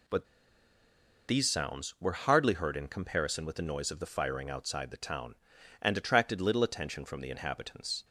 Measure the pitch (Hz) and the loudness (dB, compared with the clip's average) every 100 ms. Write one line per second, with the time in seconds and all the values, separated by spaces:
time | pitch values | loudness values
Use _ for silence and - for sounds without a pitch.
0 | _ 92 - _ _ _ _ _ _ _ | _ -2 -2 _ _ _ _ _ _ _
1 | _ _ - 127 131 - 71 67 - - | _ _ 0 2 2 0 -2 -4 -10 -2
2 | 92 87 - 151 135 90 78 71 71 - | -2 0 6 6 6 4 0 -2 -4 -6
3 | 90 87 73 - 78 - 82 71 71 78 | 0 0 0 -2 -4 -4 -2 -2 -4 -6
4 | - - 69 65 69 67 - 71 67 - | -4 -2 -2 -2 -4 -6 -4 -4 -6 -10
5 | - 73 60 - _ - - - 104 98 | -6 -6 -6 -14 _ -20 -20 -2 0 0
6 | - 120 - 98 92 117 117 - 76 - | 4 4 4 2 2 4 2 0 -6 -6
7 | 69 69 65 65 73 65 - - - - | -8 -8 -6 -6 -4 -6 -8 -12 -6 -8
8 | - | -6